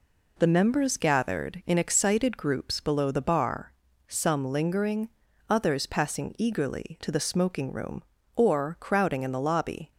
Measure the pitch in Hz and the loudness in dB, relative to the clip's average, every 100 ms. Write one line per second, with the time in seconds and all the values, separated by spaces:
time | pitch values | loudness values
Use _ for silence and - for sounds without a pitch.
0 | _ _ _ _ 170 170 214 277 269 - | _ _ _ _ 4 6 4 2 0 0
1 | 160 139 127 90 69 180 - 175 170 - | 2 2 2 -4 -4 -8 0 0 2 0
2 | 202 214 254 - 147 131 - - - 147 | 2 2 0 -2 -2 -2 -4 -4 -2 0
3 | 139 143 135 170 120 - - _ _ _ | 0 0 0 2 0 -2 -10 _ _ _
4 | _ - 175 147 131 143 165 190 208 214 | _ -2 0 0 0 0 0 0 0 -2
5 | 220 _ _ _ - 220 185 139 - - | -6 _ _ _ -2 0 2 0 -2 -2
6 | 147 - 139 - 233 214 139 - - 160 | -2 -2 -6 -4 -2 0 -2 -4 -10 -8
7 | - 156 - 175 180 - 135 - - - | -4 -2 0 0 0 -2 -6 -6 -8 -10
8 | _ _ _ - 233 147 143 170 - 202 | _ _ _ 2 4 4 -2 -8 0 2
9 | 185 135 131 131 143 165 - - 151 | 2 0 -2 -2 0 0 -2 -8 -12